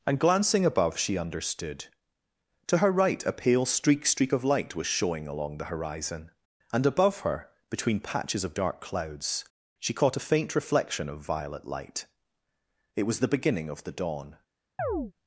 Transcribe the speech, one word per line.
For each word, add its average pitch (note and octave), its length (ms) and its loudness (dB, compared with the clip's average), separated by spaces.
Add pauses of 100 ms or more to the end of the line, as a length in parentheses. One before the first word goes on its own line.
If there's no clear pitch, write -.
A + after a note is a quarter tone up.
And C#3 140 2
glancing F#3+ 460 4
above F2 320 4
she - 200 0
understood. D#2+ 680 -6 (800)
To F3 120 4
her G3 120 6
right F#3 340 2
a F#2+ 80 0
pale B2+ 320 4
streak C#3+ 400 2
streak - 280 2
of B2+ 140 0
light B2+ 300 0
was D#2+ 120 -2
showing D#2+ 400 0
along D2 300 -4
the D#2+ 140 -8
horizon, D#2+ 600 -6 (400)
and B2 140 2
above F#3 360 4
her - 280 -2 (200)
between A2 300 0
patches - 460 -4
of E2+ 80 -6
dark F#2+ 280 -2
clouds D#2+ 640 -6 (360)
she - 120 -4
caught C3+ 240 2
a - 140 -6
faint D#3 260 0
reflection - 520 0
of D2+ 140 -8
violet D2 440 -6
light. - 420 -8 (880)
It G#2+ 80 0
was A2 160 0
the B2+ 80 4
beginning A#2 420 0
of D2 140 -10
the F2 80 -8
dawn. D2 460 -6 (880)